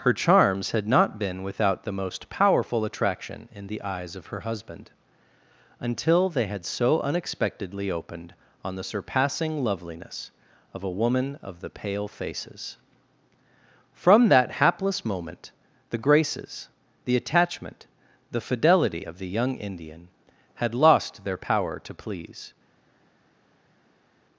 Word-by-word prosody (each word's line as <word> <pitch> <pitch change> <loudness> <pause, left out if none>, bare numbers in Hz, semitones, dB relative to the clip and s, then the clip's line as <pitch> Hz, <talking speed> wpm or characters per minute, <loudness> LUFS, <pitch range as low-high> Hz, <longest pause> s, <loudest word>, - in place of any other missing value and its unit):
Her - - +4
charms 95 0 +4
had 105 -2 -1
not 115 -2 +4
been 95 -2 -4
without 95 0 0
the 105 - -5
most 95 -2 -6
powerful 115 -3 +2
attraction 105 - -4
in 100 -1 -12
the 105 +1 -7
eyes 90 -3 -6
of - - -13
her - - -7
husband, 115 -2 -8 0.9
until 165 +10 +2
they 130 - -1
had 100 -3 -7
so 125 +10 +2
unexpectedly 100 - -3
opened 85 0 -8 0.3
on 95 - -5
the 95 0 -7
surpassing 140 - -1
loveliness 85 -7 -5 0.4
of 95 - -10
a 95 - -2
woman 125 +8 0
of 90 -2 -12
the - - -8
Pale 100 0 -5
faces. - - -8 1.2
From 215 +5 +7
that 125 -6 +6
hapless 195 -1 +2
moment 90 -6 -6 0.4
the 115 - -2
graces, 150 +6 +1 0.4
the 125 - +2
attachment, 175 +7 0 0.5
the 120 - -2
fidelity 125 - +3
of 85 -2 -11
the 95 -1 -7
young 120 +8 -1
Indian, 85 -5 -11 0.5
had 120 -1 -2
lost 155 +5 +5
their - - -3
power - - -1
to - - -13
please. - - -10
105 Hz, 130 wpm, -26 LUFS, 95-130 Hz, 1.2 s, From